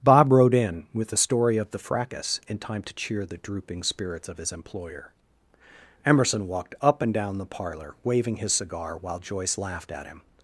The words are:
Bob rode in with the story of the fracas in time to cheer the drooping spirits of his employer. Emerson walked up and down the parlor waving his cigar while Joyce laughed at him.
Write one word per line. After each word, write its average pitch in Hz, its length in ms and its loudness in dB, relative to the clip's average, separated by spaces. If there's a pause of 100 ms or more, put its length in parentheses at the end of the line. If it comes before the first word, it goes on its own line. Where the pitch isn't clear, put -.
Bob 135 280 8
rode 127 240 8
in 90 380 0
with 110 160 -4
the 107 80 -2
story 120 400 2
of 104 120 -2
the - 80 -10
fracas - 720 -4
in 107 100 -6
time 107 240 -8
to - 120 -14
cheer 104 300 -6
the 87 140 -10
drooping 92 460 -8
spirits 87 440 -6
of 85 120 -12
his 82 120 -6
employer. 82 640 -12 (920)
Emerson 127 440 4
walked 90 320 -8
up 147 220 2
and 117 100 0
down 101 260 -2
the 95 80 -6
parlor 78 560 -10
waving 120 360 0
his 107 160 -4
cigar 82 420 -6
while 85 240 -8
Joyce 92 380 -6
laughed 92 340 -8
at 73 140 -10
him. 78 160 -18 (220)